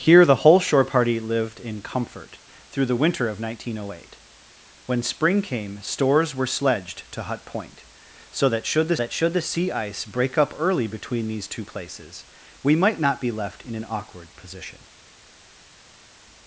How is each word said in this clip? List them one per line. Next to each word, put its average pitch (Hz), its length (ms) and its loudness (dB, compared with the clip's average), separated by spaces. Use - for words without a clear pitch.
Here 175 240 10
the 139 160 4
whole 170 180 8
shore 139 240 4
party 120 360 2
lived 113 400 -4
in 107 240 -8
comfort - 560 -8
through 135 160 0
the 123 80 0
winter 135 320 0
of 104 120 -4
nineteen 113 380 -6
oh 101 160 -8
eight. - 240 -18
When 120 160 0
spring 185 400 0
came 104 400 -8
stores 143 500 0
were 131 140 -2
sledged 110 640 -2
to - 100 -8
Hut 104 240 -8
Point, - 380 -12
so 139 180 2
that 113 160 -2
should 160 220 0
the 165 100 2
that 120 160 -4
should 165 200 0
the 175 100 0
sea 175 300 -2
ice 107 340 -6
break 123 320 0
up 147 180 2
early 156 300 0
between 110 420 -4
these 110 200 -6
two 104 180 -8
places 87 600 -14
we 147 140 4
might 165 240 0
not 143 200 0
be 123 120 -2
left 104 320 -8
in 120 100 -10
an 110 160 -8
awkward 104 460 -8
position. 87 420 -16